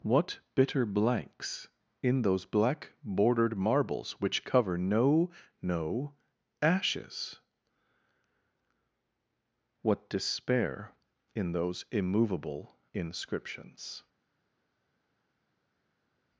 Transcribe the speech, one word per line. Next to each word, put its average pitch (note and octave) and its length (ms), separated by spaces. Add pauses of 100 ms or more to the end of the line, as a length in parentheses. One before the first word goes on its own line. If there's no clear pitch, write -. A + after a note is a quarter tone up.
What C3 360 (160)
bitter C3 320
blanks G#2 800 (340)
in B2+ 220
those F#2+ 220
black A2+ 480 (100)
bordered A2 520
marbles G2+ 580
which - 300
cover G#2 320
no A#2+ 540 (320)
no F2+ 540 (440)
ashes! - 800 (2500)
What G#2 260
despair G2+ 840 (400)
in F#2 160
those F2 400
immovable F#2 880 (160)
inscriptions! - 1080 (2250)